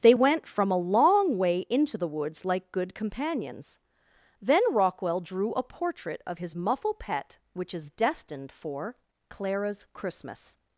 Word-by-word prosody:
They 235 0 +12
went 270 +6 +5
from 200 -2 +1
a 185 - +4
long 260 - +6
way 180 -1 +2
into 290 +4 +2
the 175 - -1
woods 155 +2 -4
like 185 0 -1
good 185 0 -3
companions. 255 +10 -5 0.6
Then 305 +8 +6
Rockwell 185 - +2
drew 185 +5 -3
a 255 - 0
portrait 345 +7 -5
of 175 - -6
his 175 -1 -6
muffle 250 - 0
pet 425 - -6
which 180 0 -6
is 160 -4 -7
destined 150 - -2
for 155 - -7 0.3
Clara's 200 +1 -3
Christmas. - - -7
195 Hz, 150 wpm, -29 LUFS, 175-250 Hz, 0.6 s, They